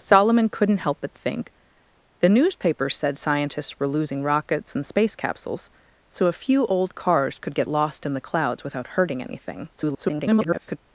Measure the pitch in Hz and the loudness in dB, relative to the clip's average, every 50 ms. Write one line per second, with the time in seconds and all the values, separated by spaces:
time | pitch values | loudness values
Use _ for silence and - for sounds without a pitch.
0 | - - 208 196 202 226 233 233 220 208 - - 214 196 208 180 - 147 143 _ | 6 6 6 6 8 6 4 4 2 0 0 0 2 2 2 2 0 -2 -2 _
1 | - - _ - _ 127 - - - - _ _ _ _ _ _ _ _ _ _ | -6 -10 _ -6 _ -4 -4 -4 -8 -10 _ _ _ _ _ _ _ _ _ _
2 | _ _ _ _ - 180 202 240 302 381 - _ - 175 147 - 135 143 - - | _ _ _ _ 4 4 6 6 4 2 0 _ 0 0 0 0 -2 -4 -2 -2
3 | - 143 139 - - 156 147 147 147 147 - 151 147 - - _ 139 139 139 156 | -2 -2 -2 -2 -2 0 0 0 0 -2 -4 -6 -8 -8 -6 _ -4 -2 0 -2
4 | 156 147 139 139 139 147 147 151 - - 160 151 - - - - 143 - - 202 | -2 -2 -4 -4 -2 0 0 0 0 -2 -4 -4 -4 -6 -8 -8 -8 -2 0 0
5 | 220 214 - - - - - - - - 117 - - - _ _ _ _ _ _ | 0 0 -2 -4 -6 -6 -6 -6 -6 -8 -8 -8 -10 -16 _ _ _ _ _ _
6 | _ _ - - 190 175 165 - - - 262 277 262 - 190 180 185 185 - - | _ _ -2 0 2 2 2 0 0 0 2 2 2 2 0 0 0 -2 -4 -4
7 | - 185 170 147 139 135 - - - 165 143 - 131 - 151 151 151 156 - - | 0 2 2 4 2 0 -4 -6 -10 -4 -2 -2 -2 0 0 0 0 0 -4 -6
8 | - 160 139 135 - - - 170 151 123 123 - - 143 - 131 123 - - - | -6 -4 -4 -4 -6 -4 -2 0 0 0 -2 -4 -8 -8 -8 -8 -10 -4 0 0
9 | 185 165 135 127 - - - - _ - - 92 151 160 _ - - 151 139 - | 0 0 -2 -6 -6 -10 -12 -10 _ -12 -10 -10 -12 -14 _ -4 -4 -4 -4 -2
10 | - 180 151 151 - 190 220 214 - 160 170 - _ - 165 - _ _ | -4 -2 -2 0 2 4 4 4 4 0 -2 -4 _ -10 -10 -10 _ _